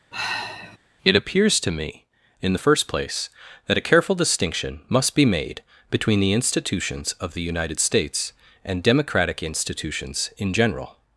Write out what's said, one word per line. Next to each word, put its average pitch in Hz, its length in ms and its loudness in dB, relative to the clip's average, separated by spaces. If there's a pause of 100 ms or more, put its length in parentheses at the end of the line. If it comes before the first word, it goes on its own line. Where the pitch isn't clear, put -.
(1040)
It 95 120 4
appears 196 440 2
to - 100 -2
me, 78 340 -6 (380)
in 92 100 2
the 95 60 2
first 147 320 4
place, - 420 -4 (380)
that 101 100 2
a - 100 -2
careful 170 280 4
distinction 80 640 -2 (100)
must 123 240 2
be 147 120 6
made 85 360 0 (280)
between 110 300 2
the 98 140 2
institutions 104 880 -2
of 85 140 -8
the 87 80 -6
United 82 380 -4
States - 540 0 (300)
and 92 180 -4
democratic 104 640 2
institutions - 920 -6
in 98 160 -2
general. 113 440 0 (200)